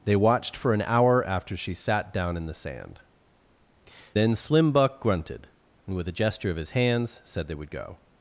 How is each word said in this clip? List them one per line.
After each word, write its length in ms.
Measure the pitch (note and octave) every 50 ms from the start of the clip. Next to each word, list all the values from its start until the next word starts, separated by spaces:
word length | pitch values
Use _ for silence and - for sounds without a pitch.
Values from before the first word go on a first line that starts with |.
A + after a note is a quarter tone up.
| _
They 100 | G#2+ G2+
watched 400 | G2 G#2 A2 A#2+ B2 - - -
for 180 | - - C3 A2
an 80 | G#2
hour 420 | - - A#2 A#2+ B2 B2 B2 B2+ -
after 320 | F2+ F#2+ F2+ - - G2+
she 180 | F2+ - - F2+
sat 400 | - - - G#2+ G#2 - F#2+ -
down 240 | G2 F2+ F2 F2
in 80 | E2+ E2
the 80 | D#2+ D#2
sand. 480 | - - - C2 A1+ G1+ G1+ - - - _ _ _ _ _ _ _ _ _ _ _ _ _ _ _ _ - - - - - _
Then 200 | G#2 A2 A2+ A2+
Slim 360 | - - - D3+ D#3+ D#3+ D#3
Buck 280 | C#3 C#3+ C3+ C3+ - -
grunted, 480 | - A2+ F#2+ E2+ D#2 - - A#1 - - _ _ _ _ _ _ _
and 100 | - F#2+
with 120 | F#2 E2+ F2+
a 40 |
gesture 380 | E2 - A2 G#2+ - - - G2
of 60 | E2+
his 140 | D#2+ D#2+ -
hands 520 | - B2+ B2 B2 A#2+ A#2+ A#2+ A#2 - - _
said 240 | - - G2 D#2+ D2+
they 60 | D#2+
would 160 | D2 D2+ D2+
go. 280 | - C#2+ - - F2+ _ _ _ _ _